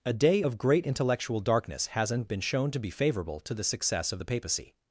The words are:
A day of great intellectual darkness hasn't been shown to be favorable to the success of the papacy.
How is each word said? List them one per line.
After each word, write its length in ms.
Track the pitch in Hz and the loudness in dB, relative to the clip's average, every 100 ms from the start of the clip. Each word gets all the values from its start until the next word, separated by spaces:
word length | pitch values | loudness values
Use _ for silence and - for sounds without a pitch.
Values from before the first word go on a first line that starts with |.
A 100 | - | -2
day 280 | 117 147 202 | 4 4 4
of 180 | 151 113 | 0 0
great 300 | 127 160 156 | 4 4 2
intellectual 540 | 131 127 123 - 113 | 0 2 0 0 -2
darkness 460 | 101 113 - 69 - | 2 2 2 -8 -4
hasn't 420 | 110 110 120 110 | -2 0 -2 -2
been 100 | 98 | -4
shown 320 | - 135 143 | 0 0 0
to 80 | 135 | -2
be 100 | 104 | -6
favorable 520 | - 143 110 82 78 | 0 0 2 -4 -8
to 120 | - | -6
the 120 | 107 | -4
success 480 | - 120 - 92 80 | -4 -2 -2 -2 -2
of 80 | 95 | -6
the 60 | |
papacy. 500 | 80 120 85 - - _ _ | -4 -4 -2 -6 -6 _ _